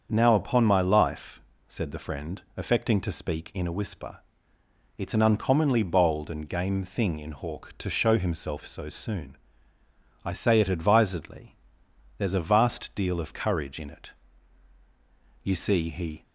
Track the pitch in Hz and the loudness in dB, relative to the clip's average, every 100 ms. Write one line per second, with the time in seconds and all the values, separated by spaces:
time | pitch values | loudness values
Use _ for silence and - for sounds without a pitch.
0 | - 107 120 107 92 123 113 95 92 104 | -2 2 4 4 2 2 4 4 6 4
1 | 76 71 - - _ _ _ - 78 71 | 4 -2 -14 -20 _ _ _ -6 -6 -6
2 | - 71 76 92 _ - - 120 - 104 | -6 -6 -6 -10 _ -10 -2 0 2 0
3 | 101 - - 82 - 95 87 87 98 - | 0 -4 -4 -6 -6 -6 -4 -2 -4 -6
4 | 62 - _ _ _ _ _ _ _ - | -12 -14 _ _ _ _ _ _ _ -8
5 | 98 110 110 104 - 139 151 120 95 92 | -2 2 4 2 2 2 2 0 2 4
6 | 87 76 76 78 76 90 92 98 95 - | 4 0 -6 -8 -6 -4 0 -2 -2 -2
7 | 104 78 76 73 87 78 - - - - | 0 -2 -8 -8 -8 -8 -12 -10 -6 0
8 | 113 110 90 82 80 73 - - 78 - | 2 2 2 -2 -2 -4 -6 -6 -4 -2
9 | - 101 71 71 _ _ _ _ _ _ | -2 -4 -6 -16 _ _ _ _ _ _
10 | _ _ - 95 123 113 98 87 90 113 | _ _ -8 -2 4 4 4 2 4 4
11 | 101 90 - - - _ _ _ _ _ | 4 -2 -10 -18 -20 _ _ _ _ _
12 | - - 98 92 82 107 120 - - - | -20 -6 -2 -2 4 4 4 0 -6 -4
13 | 92 87 80 - 107 90 71 69 73 76 | -2 -2 -4 -4 -2 -2 -4 -10 -12 -14
14 | - - _ _ _ _ _ _ _ _ | -20 -20 _ _ _ _ _ _ _ _
15 | _ _ _ _ 95 95 - 95 82 76 | _ _ _ _ -4 -2 2 0 0 -6
16 | 85 78 _ | -8 -8 _